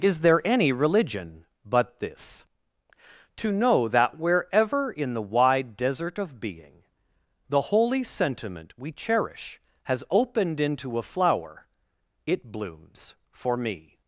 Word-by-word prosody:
Is 190 -5 +3
there 165 0 +7
any 220 - +4
religion 125 - 0 0.2
but 125 +2 +1
this, - - -8 0.9
to 220 - -2
know 210 - +3
that 120 +5 +3
wherever 210 - +2
in 145 - -4
the 115 - -3
wide 125 +2 +2
desert 140 - -3
of 170 - -6
being 85 -9 -11 0.7
the 140 0 +3
holy 235 - +2
sentiment 110 - -4
we 140 +6 -9
cherish 225 +8 -3 0.2
has - - -2
opened 210 -11 +1
into 140 -5 -2
a 115 - -2
flower, 180 +4 -1 0.6
it 115 - -3
blooms 90 -7 -11 0.2
for 125 -1 -2
me? 100 -11 -6
140 Hz, 130 wpm, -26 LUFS, 115-185 Hz, 0.9 s, there